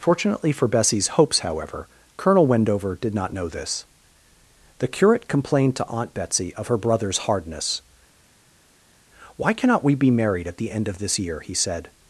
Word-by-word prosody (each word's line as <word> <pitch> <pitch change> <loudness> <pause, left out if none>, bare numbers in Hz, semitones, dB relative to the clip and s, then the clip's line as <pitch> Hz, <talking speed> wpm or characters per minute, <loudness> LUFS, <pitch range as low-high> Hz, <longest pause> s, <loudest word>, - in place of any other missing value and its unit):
Fortunately 175 -1 +1
for 140 -3 0
Bessie's 110 -3 +3
hopes, - - +4
however, - - -7 0.3
Colonel 190 -4 +5
Wendover 105 -6 +1
did 115 0 -5
not 95 -3 -4
know 90 -3 -6
this. - - -5 0.9
The - - -2
Curate 220 +5 +3
complained 135 -2 +1
to - - -3
Aunt 115 0 -6
Betsy 90 -1 -2
of 110 0 -9
her 120 -1 +1
brother's 110 -4 -1
hardness. 80 -6 -2 1.5
'Why 220 - +1
cannot 235 - +2
we 140 0 +4
be 135 -2 +3
married 105 -7 +1
at 85 - -11
the 115 0 -6
end 110 0 -4
of 100 - -6
this 100 0 -1
year?' 85 -5 -6
he - - -12
said. - - -2
115 Hz, 170 wpm, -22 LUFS, 100-140 Hz, 1.5 s, Colonel